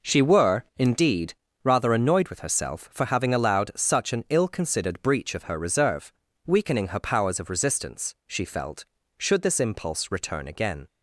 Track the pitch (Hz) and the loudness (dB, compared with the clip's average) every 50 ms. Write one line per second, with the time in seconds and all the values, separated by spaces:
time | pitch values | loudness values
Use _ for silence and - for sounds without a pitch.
0 | _ - - 147 135 147 190 202 131 95 92 117 - _ _ - 131 123 117 - | _ 2 4 4 6 6 6 6 6 4 2 0 -2 _ _ 0 2 2 4 4
1 | 170 151 104 85 85 85 - _ _ _ _ _ _ 131 127 127 - 117 113 113 | 2 2 2 0 -2 -6 -8 _ _ _ _ _ _ 2 2 4 4 2 2 4
2 | 120 139 170 190 180 - - - - - - - 76 65 73 85 - - _ - | 4 4 4 2 2 -2 -6 -10 -6 -4 -4 -2 -2 -4 -6 -8 -12 -16 _ -4
3 | 131 - 131 123 123 123 127 123 117 107 98 98 104 - - - - - 151 127 | -2 0 0 0 2 2 2 2 2 4 2 2 0 -2 -4 -4 -2 0 0 0
4 | - - 127 117 - _ 143 165 180 180 - - 175 - - 113 87 92 90 - | 0 -2 -6 -6 -4 _ 2 2 2 2 -2 -4 -4 -2 -2 -2 -2 -2 -4 0
5 | - 131 143 113 - - - 87 - - 85 78 82 87 - 147 147 127 82 71 | 0 0 0 2 -2 -6 -8 -8 -6 -6 -6 -4 -4 -2 0 2 2 2 0 -2
6 | - - _ _ _ _ _ _ _ - 175 214 - - 147 110 98 90 87 101 | -8 -14 _ _ _ _ _ _ _ 2 2 2 2 0 -2 -2 -2 -2 -6 -6
7 | - - 131 110 101 95 87 - 90 - 92 - - 139 - - - - 55 - | -4 -2 0 0 0 0 -2 -4 -6 -4 -4 -2 0 -2 -2 -4 -6 -10 -10 -10
8 | - - - _ _ _ - - 98 - - - - - - - - _ _ _ | -10 -10 -10 _ _ _ -6 -6 -6 -4 -4 -6 -6 -6 -10 -14 -18 _ _ _
9 | _ _ _ _ - - 202 190 - 190 - 165 135 110 101 - - 82 80 - | _ _ _ _ 0 0 0 2 2 0 0 0 -2 -2 -4 -6 -6 -6 -6 -6
10 | - - 98 90 - - 82 76 67 69 78 - 110 104 85 71 69 _ _ _ | -4 -4 -4 -6 -4 -6 -8 -8 -8 -10 -6 -4 -4 -4 -4 -8 -12 _ _ _